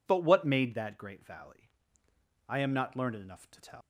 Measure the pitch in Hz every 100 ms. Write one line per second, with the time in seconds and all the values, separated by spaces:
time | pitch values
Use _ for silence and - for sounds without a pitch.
0 | - 190 165 185 151 135 127 113 107 104
1 | 101 98 - 82 - - _ _ _ _
2 | _ _ _ _ - 127 139 135 127 131
3 | 127 110 95 90 - - - 139